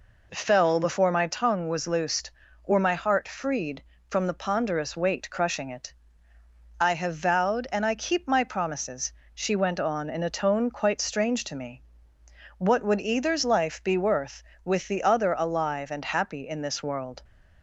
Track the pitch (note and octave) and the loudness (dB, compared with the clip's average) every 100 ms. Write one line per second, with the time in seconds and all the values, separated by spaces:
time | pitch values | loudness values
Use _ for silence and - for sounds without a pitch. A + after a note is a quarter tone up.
0 | _ _ _ - - G3+ E3 E3 E3+ - | _ _ _ -8 4 6 6 4 2 2
1 | F#3 F3 E3+ - A#3+ G3 E3 D#3+ E3+ E3+ | 4 4 0 0 0 0 0 -4 0 -2
2 | D#3+ - - _ - - - G3 F#3+ F3 | 0 -4 -6 _ -20 -16 0 2 2 0
3 | G#3+ G3 - - C4+ C4 D#3 C#3 - _ | 2 0 0 -8 -4 -2 -4 -8 -14 _
4 | _ G3 F#3 F3 - G#3 A#3 E3 D3 E3+ | _ 0 0 -2 -2 0 0 -2 -2 -2
5 | F#3 E3 - - E3+ - C3+ B2 - - | 0 -2 -6 -2 -2 -2 -8 -12 -16 -20
6 | _ _ _ - - - - - F3 E3 | _ _ _ -20 -20 -20 -20 0 2 2
7 | F3+ D#3 F3 F3+ F#3 A3+ A#3+ G#3 G#3+ A3 | -2 0 2 4 2 0 -2 -2 0 -2
8 | - F4 - C4 B3 G3 E3 D3 - B2+ | -2 -2 2 2 2 -2 -2 -4 -8 -8
9 | - - - - - G3+ F#3 F3+ D#3 D3+ | -10 -10 -20 -8 -2 2 2 2 0 0
10 | D3+ E3 E3+ - G3 G#3 A#3+ - G#3 G#3 | -4 -2 -4 0 2 2 0 0 0 0
11 | - G#3+ A3 A#3+ - C#3 B2 A#2+ - - | -4 -2 0 -2 -4 -10 -10 -14 -20 -20
12 | - _ - - - - F#3 B3 G#3 G3+ | -20 _ -20 -20 -20 -2 2 2 2 0
13 | A3 A#3+ C#4+ D#4+ B3 G#3 D#3+ - F#3+ F#3 | 2 0 0 0 2 2 2 -2 -2 0
14 | G3 E3 C3+ - - - - F#3 - G3 | 2 0 -2 -14 -20 -14 -2 -2 -2 0
15 | F#3+ A#3 G3 C#3 E3 E3 D#3 C#3+ C#3+ D3 | 2 4 2 0 0 0 0 -4 -6 -8
16 | - D#3+ G3+ C#3+ C3+ D#3 D3 - D3 C#3 | -2 -2 -2 -6 -8 -6 -6 -6 -6 -6
17 | B2+ B2+ - - - - | -8 -12 -20 -20 -20 -20